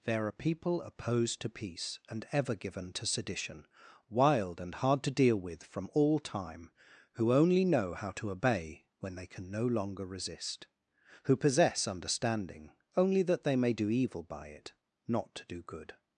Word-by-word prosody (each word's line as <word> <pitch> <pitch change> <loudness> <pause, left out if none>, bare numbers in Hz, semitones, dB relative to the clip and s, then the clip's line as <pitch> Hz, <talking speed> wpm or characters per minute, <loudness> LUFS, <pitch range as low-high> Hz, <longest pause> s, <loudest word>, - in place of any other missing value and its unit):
There 110 -2 0
are 105 - -2
people 165 - -2
opposed 115 0 -2
to 120 - -4
peace, 105 -5 -7
and 110 -1 -8
ever 140 -5 0
given 95 -1 -9
to - - -5
sedition; - - -3 0.4
wild 115 - +3
and 90 0 -9
hard 135 0 +2
to 145 - 0
deal 125 -3 +5
with 90 -4 -8
from 95 -1 -9
all 150 0 +5
time; 85 - -9 0.4
who 115 +1 +2
only 180 +7 +6
know 95 - +2
how 100 +1 -6
to 105 +2 -6
obey 95 - -1
when 95 -2 -9
they 90 0 -11
can 95 -1 -13
no 110 +4 -1
longer 100 -5 -2
resist; 95 -1 -7 0.6
who 135 - +6
possess 150 +4 +4
understanding, 90 - -3 0.2
only 190 +1 +5
that 180 -2 +1
they 140 -3 +2
may 120 -1 +3
do 105 -2 -1
evil 115 -7 0
by 75 -2 -12
it, 75 -1 -16 0.3
not - - -3
to - - -11
do 85 -1 -11
good. - - -14
110 Hz, 175 wpm, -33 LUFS, 90-135 Hz, 0.6 s, only